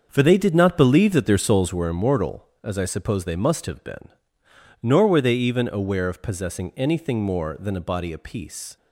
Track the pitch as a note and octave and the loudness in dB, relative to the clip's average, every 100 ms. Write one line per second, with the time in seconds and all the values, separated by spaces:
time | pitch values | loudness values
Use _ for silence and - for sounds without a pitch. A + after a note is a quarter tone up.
0 | _ - C#3 F#3+ G3 D#3+ F3+ F3 C3 D3 | _ 2 4 4 4 4 4 6 6 6
1 | G#3+ E3+ G#2+ G2 - G2 F2+ F2 E2+ E2+ | 4 2 2 0 4 2 2 -2 -4 -2
2 | A#2 C3+ D2+ - _ _ A2+ G2 F2+ G#2 | -2 0 -2 -8 _ _ -10 -6 -4 -6
3 | - G2 F2 E2+ B2 E3 - D2 - G1+ | -4 -4 -4 -2 -2 -2 -6 -12 -14 -16
4 | - _ _ _ _ _ - _ A#2 D3 | -18 _ _ _ _ _ -20 _ 2 4
5 | G#3+ E3 B2 B2 B2 B2 A#2+ G#2 G2 F#2+ | 4 4 2 0 0 0 -2 -2 -2 -2
6 | F2+ F2+ - F2+ F2+ - F2+ - C3+ E3 | -2 -6 -8 -6 -6 -6 -10 -4 -2 -2
7 | - A2+ G2+ F2+ D#2 C#2+ G2 F#2+ E2 F2+ | -2 -2 -2 -2 -4 -6 -6 -6 -4 -4
8 | F2 D#2 - A2 D#2+ - - - _ | -6 -10 -12 -12 -12 -14 -16 -18 _